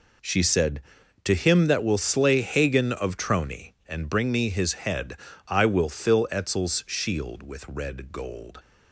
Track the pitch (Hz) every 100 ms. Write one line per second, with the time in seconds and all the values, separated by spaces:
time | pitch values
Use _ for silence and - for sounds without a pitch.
0 | _ _ - 92 85 90 78 73 - -
1 | _ _ - 95 165 175 160 135 113 101
2 | - 135 139 135 117 143 151 131 123 120
3 | 98 90 - 95 71 55 - _ - 82
4 | 78 107 123 120 113 95 87 - 110 69
5 | 67 - - - - 95 110 95 78 -
6 | 113 110 117 95 95 98 90 - - -
7 | - 82 62 60 65 67 - 69 69 65
8 | 67 65 64 58 58 - _ _ _